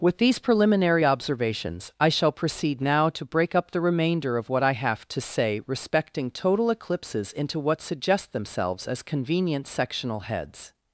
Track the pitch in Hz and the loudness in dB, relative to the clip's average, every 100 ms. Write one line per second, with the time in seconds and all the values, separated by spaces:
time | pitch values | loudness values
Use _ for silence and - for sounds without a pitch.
0 | 175 - 240 247 - 220 208 202 180 170 | 0 4 2 2 2 4 6 6 4 4
1 | 147 135 - 127 113 107 87 85 - _ | 4 2 0 0 0 -2 -6 -8 -12 _
2 | 156 - 156 - 160 - 156 131 135 147 | 2 4 0 0 -4 -2 -4 0 0 2
3 | 160 - 147 165 170 180 - 180 175 170 | 2 -2 -4 0 2 0 0 -2 0 2
4 | 165 170 135 120 113 127 135 123 123 110 | 2 0 0 -2 0 2 2 2 -2 -2
5 | - - - - 113 107 - 131 - 156 | -4 -8 -4 0 0 0 -4 -8 -2 -2
6 | - - 127 - 185 202 233 226 - 180 | -2 -6 -6 -2 0 2 0 -2 -4 -6
7 | - 110 101 - 147 160 143 160 - 151 | -4 -6 -4 -6 -4 -2 -2 -2 -4 -4
8 | 151 196 - 113 104 - 90 92 - 123 | 0 0 0 -8 -6 -2 -2 -4 -6 -8
9 | - 147 123 175 185 139 139 - 127 - | -4 -4 -2 0 0 -2 -4 -4 -4 -4
10 | 127 107 101 101 76 - - _ _ | -6 -6 -4 -6 -6 -14 -20 _ _